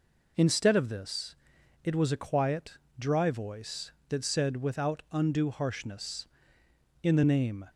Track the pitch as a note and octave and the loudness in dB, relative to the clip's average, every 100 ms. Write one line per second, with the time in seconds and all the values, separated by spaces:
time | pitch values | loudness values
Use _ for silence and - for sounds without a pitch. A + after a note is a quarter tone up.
0 | _ _ _ - E3 - G#3 G#3+ B2 G#2 | _ _ _ 2 4 6 4 4 0 -6
1 | G2 - - - _ _ _ _ - D#3+ | -8 -10 -10 -18 _ _ _ _ -4 0
2 | D3+ C#3 - C#3+ C3+ D#3 - - _ - | 0 0 -2 0 0 -2 -8 -20 _ -8
3 | C3 D#3 F3 A#2 G#2 G#2+ A2 - - _ | 0 2 2 -2 -8 -10 -12 -12 -12 _
4 | _ C#3+ - - C#3 B2+ C3+ B2+ D3 D#3 | _ -4 -2 0 0 0 -4 -2 -4 -4
5 | _ D#3 D#3 D3 D3+ - C3+ - A2 G2+ | _ 0 2 2 0 -2 -4 -4 -10 -10
6 | - - - _ _ _ _ _ _ _ | -10 -12 -14 _ _ _ _ _ _ _
7 | E3+ D#3 D3 C#3 A#2+ G2+ G2 | 2 6 6 4 0 -4 -12